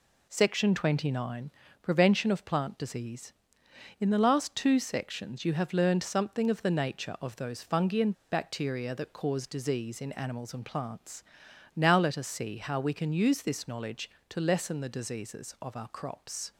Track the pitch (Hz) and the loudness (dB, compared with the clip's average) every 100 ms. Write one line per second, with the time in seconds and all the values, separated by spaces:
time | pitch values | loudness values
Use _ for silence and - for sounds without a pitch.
0 | _ _ _ - 208 - 208 185 156 147 | _ _ _ 2 2 4 2 4 2 2
1 | 151 127 120 120 139 _ - _ - 165 | 0 -2 -4 -8 -10 _ -20 _ 0 6
2 | 185 196 220 190 - 156 135 - 139 123 | 8 8 2 0 0 0 0 -6 -6 -6
3 | 117 123 - _ _ _ _ - - - | -8 -10 -14 _ _ _ _ -20 -20 -2
4 | 202 208 220 196 - - 269 262 - 117 | 2 6 6 4 0 0 4 4 2 -6
5 | - - - 131 170 156 175 180 180 180 | -6 -10 -10 -4 -2 0 0 4 4 4
6 | - 196 202 - 226 214 190 160 135 - | 2 -2 0 0 0 2 2 2 0 -4
7 | - - 131 - 127 120 - 165 185 214 | -8 -6 -8 -6 -8 -8 0 2 2 2
8 | 220 196 _ 165 - - 139 127 123 131 | 2 0 _ -4 -2 -4 -2 -2 -4 -6
9 | 151 - 147 135 131 143 127 127 113 113 | -8 -4 -2 -2 -4 -6 -2 -2 -2 -8
10 | 139 - 131 120 120 127 - 151 120 113 | -8 -6 -6 -6 -8 -10 -6 -6 -6 -10
11 | - - _ - - - - - 160 180 | -14 -18 _ -20 -20 -20 -12 2 6 6
12 | 165 143 131 - 113 110 - 135 143 143 | 4 0 -8 -6 -6 -6 -4 -2 -2 -2
13 | 156 160 233 277 - 135 - 117 113 113 | -2 2 2 2 -2 -4 -6 -8 -8 -8
14 | - _ _ - 160 180 - 156 135 123 | -14 _ _ -4 0 0 -2 -6 -6 -8
15 | 117 117 104 - - - 135 117 113 - | -6 -8 -8 -12 -14 -10 -10 -10 -12 -10
16 | 143 - - - - | -10 -10 -12 -10 -10